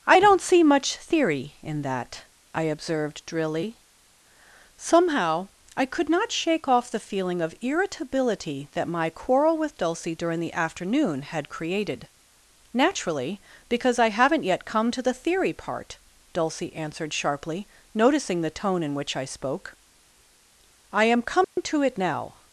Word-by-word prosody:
"I - - +11
don't 395 -2 +8
see 360 -2 +6
much 285 -2 +5
'theory' 150 - 0
in 150 -2 -6
that," 130 -3 -6 0.3
I 160 - -1
observed 155 -1 -4
drily. 160 +6 -3 1.0
Somehow 265 - +3 0.3
I 260 - +2
could 340 +5 -3
not 360 +9 +2
shake 325 - +1
off 245 -1 +4
the 225 -3 -4
feeling 180 -3 -3
of 160 0 -3
irritability 255 - -2
that - - -3
my 165 0 -1
quarrel 285 - +3
with 310 -1 -3
Dulcie 165 - -3
during 170 0 -3
the 165 -1 -5
afternoon 175 - -1
had 150 0 -7
created. 185 +6 -4 0.7
"Naturally, 200 - 0 0.3
because 245 +1 +1
I 230 - +7
haven't 255 +7 +4
yet 180 -3 0
come 225 0 0
to 255 - -4
the 255 0 +1
theory 345 - 0
part," - - -10 0.3
Dulcie 165 0 -3
answered 155 -1 -7
sharply, 160 +7 -3 0.3
noticing 230 - +3
the 155 -2 -3
tone 185 -5 -1
in 145 -2 -4
which 140 0 -4
I 130 - -4
spoke. 135 - -8 1.2
"I 210 +2 +5
am 235 +1 +5
coming 365 +7 +1
to 305 -4 0
it 255 -2 +1
now. 180 -3 -3
200 Hz, 150 wpm, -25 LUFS, -, 1.2 s, I